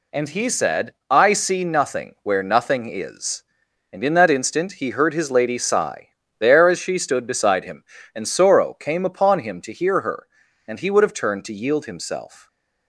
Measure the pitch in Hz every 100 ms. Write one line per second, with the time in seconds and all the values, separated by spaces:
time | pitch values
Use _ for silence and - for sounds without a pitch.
0 | _ 143 147 170 240 - 98 80 117 _
1 | _ 139 196 208 - 185 175 156 135 90
2 | 53 _ 104 98 95 110 120 135 113 98
3 | 71 50 - - _ _ _ _ _ 95
4 | 131 170 180 135 127 147 190 - 131 110
5 | 160 151 143 127 123 123 - 101 78 -
6 | _ _ _ _ 113 147 175 175 - 180
7 | - 127 117 127 104 92 90 71 _ -
8 | - 113 107 - 190 151 78 - - 170
9 | 185 185 196 190 113 90 101 104 180 185
10 | 113 - _ _ _ _ - 110 180 202
11 | 208 - 113 98 - 101 127 151 - 85
12 | - 71 55 - _ _ _ _